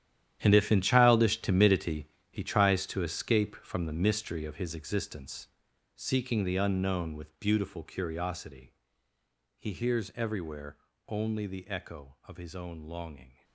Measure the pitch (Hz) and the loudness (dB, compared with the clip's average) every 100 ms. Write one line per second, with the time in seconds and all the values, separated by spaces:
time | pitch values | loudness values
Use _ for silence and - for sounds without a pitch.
0 | _ _ _ _ 107 101 - 101 - 123 | _ _ _ _ 6 6 6 2 4 6
1 | 123 117 113 - - 92 104 95 - 78 | 8 6 4 2 0 6 6 6 2 -6
2 | 76 _ _ - - 110 98 92 - 98 | -8 _ _ -10 -2 2 4 2 -2 -4
3 | 85 - - 113 104 - - 92 82 78 | -4 -6 0 0 0 -6 -8 -4 -2 2
4 | 101 104 - 85 78 - 87 80 - 101 | 2 0 -6 -6 -6 -6 -8 -8 -4 -4
5 | - 76 67 - - _ _ _ _ _ | -4 -12 -12 -14 -16 _ _ _ _ _
6 | - 131 123 113 92 92 101 95 95 92 | -4 -4 0 -2 0 0 0 0 0 -2
7 | 82 76 76 _ 101 107 95 85 80 - | -4 -8 -12 _ 0 0 0 -8 -10 -6
8 | 87 80 90 85 78 69 65 _ _ _ | -4 -4 -4 -6 -12 -18 -20 _ _ _
9 | _ _ _ _ _ _ 110 92 120 120 | _ _ _ _ _ _ -8 -2 -2 -2
10 | 101 - 113 104 80 73 73 - _ _ | -4 -6 -4 -4 -6 -8 -10 -14 _ _
11 | - 104 110 107 104 95 90 95 - 78 | -6 -4 -2 -2 -4 -8 -8 -8 -8 -14
12 | 69 - - 92 85 90 87 82 78 85 | -14 -18 -16 -12 -10 -8 -8 -10 -8 -8
13 | 82 69 64 64 _ | -8 -12 -20 _ _